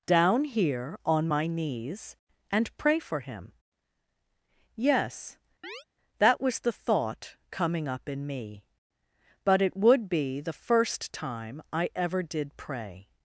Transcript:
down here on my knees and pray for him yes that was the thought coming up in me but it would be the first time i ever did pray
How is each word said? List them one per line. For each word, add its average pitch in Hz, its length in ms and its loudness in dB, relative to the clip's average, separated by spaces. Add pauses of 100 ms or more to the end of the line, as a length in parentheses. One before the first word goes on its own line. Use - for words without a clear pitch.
down 180 380 4
here 165 600 -2
on 160 240 2
my 156 180 2
knees 160 680 -4 (340)
and 220 280 0
pray 311 220 2
for 151 200 -6
him 104 320 -10 (1200)
yes 220 640 -2 (800)
that 226 220 4
was 262 200 0
the 240 120 0
thought 131 640 -2 (140)
coming 165 360 -2
up 127 220 -6
in 143 180 -6
me 110 380 -8 (800)
but 190 160 6
it 190 160 2
would 220 320 6
be 143 320 0
the 160 120 -6
first - 600 0
time 117 480 -8 (100)
i 170 240 -2
ever 180 280 -2
did 151 340 -6
pray 104 540 -10 (140)